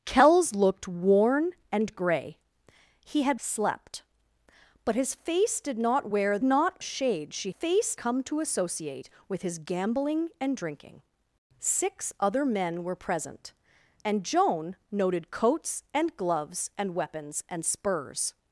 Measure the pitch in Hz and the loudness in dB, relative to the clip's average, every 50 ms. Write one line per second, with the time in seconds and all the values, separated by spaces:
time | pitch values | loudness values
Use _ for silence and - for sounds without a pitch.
0 | _ - - 254 254 302 339 359 339 - 208 196 202 190 190 _ - 190 180 175 | _ 4 8 8 10 10 10 8 4 2 2 2 2 2 2 _ -10 -10 -8 0
1 | 175 196 196 202 214 240 262 294 320 359 359 _ _ _ - 208 220 196 - - | 4 6 6 6 6 4 4 2 0 -2 -4 _ _ _ -2 -2 -2 -2 -4 -2
2 | 180 175 165 139 - - 156 _ _ _ _ _ _ - _ _ _ _ _ _ | 0 0 0 0 -2 -8 -16 _ _ _ _ _ _ -20 _ _ _ _ _ _
3 | _ - - 302 254 277 277 226 - - - - 208 185 - - _ - - - | _ -4 -2 0 2 2 0 -2 -4 -6 -4 0 0 -2 -2 -4 _ -16 -18 -18
4 | _ _ _ _ _ _ _ _ _ _ _ - - _ _ _ _ 247 214 240 | _ _ _ _ _ _ _ _ _ _ _ -20 -20 _ _ _ _ -2 0 0
5 | 269 - - _ _ 330 330 359 415 466 - - - 285 254 214 226 226 247 277 | 0 -2 -4 _ _ -2 2 2 2 2 0 -4 -4 -6 -4 0 0 2 2 0
6 | - 208 202 202 196 202 202 202 240 262 269 277 320 370 - - - - - - | 0 0 0 0 2 2 0 2 2 2 4 4 2 0 -2 -6 -14 -12 -6 -2
7 | 269 254 208 156 151 165 - - - 196 - _ - 330 359 415 480 - - - | -2 0 0 -2 -6 -10 -10 -8 -8 -8 -6 _ -2 2 2 2 2 0 -6 -4
8 | - 240 247 262 254 - 302 302 311 - - 214 185 170 - - 160 147 135 127 | -4 -2 -2 -2 -2 -2 -4 -4 -2 -2 -2 -2 -2 -2 -4 -8 -8 -8 -10 -10
9 | - - - - _ _ 196 175 - 180 170 165 151 - 180 180 190 220 233 277 | -14 -16 -20 -20 _ _ -6 -4 -4 -6 -6 -6 -6 -6 -4 -2 -2 0 0 0
10 | 277 294 311 320 330 330 - _ 262 269 269 - 175 160 147 _ - - - 143 | 0 0 0 0 -2 -4 -6 _ -4 -2 -2 -2 -4 -8 -8 _ -16 -20 -20 -20
11 | _ _ _ _ _ _ _ _ _ _ _ _ - - - - 359 392 _ - | _ _ _ _ _ _ _ _ _ _ _ _ -4 -2 0 0 -2 -2 _ -6
12 | - - - _ 202 202 196 269 294 269 220 196 185 170 170 175 170 180 180 _ | -10 -10 -4 _ 0 0 2 2 0 2 0 0 0 -2 -2 -4 -4 -6 -8 _
13 | - - 180 160 - 135 - - - - _ _ _ _ _ _ _ _ _ _ | -4 -2 -2 -2 -4 -8 -14 -16 -18 -20 _ _ _ _ _ _ _ _ _ _
14 | _ 214 208 214 175 - - 339 392 370 190 160 156 170 190 _ _ _ 208 202 | _ -2 0 0 -2 0 2 4 4 4 2 -2 -4 -8 -12 _ _ _ -2 0
15 | 190 185 180 170 165 _ - - - 233 294 320 - - - - _ _ - 285 | 2 2 0 0 -4 _ -4 2 2 2 2 2 -4 -8 -8 -8 _ _ -2 0
16 | 330 330 - - 190 175 170 156 151 160 180 - - - _ - 202 190 170 175 | 0 0 -2 -2 0 0 0 0 -2 -6 -8 -8 -8 -8 _ -6 -6 -4 -2 -4
17 | 160 151 - 156 147 147 151 - - - 180 170 160 - - _ - 202 190 160 | -4 -4 -6 -12 -10 -8 -10 -10 -8 -6 -8 -4 -4 -4 -4 _ -2 -2 -2 -2
18 | 131 107 143 - - - - _ _ _ | -4 -8 -6 -6 -6 -6 -6 _ _ _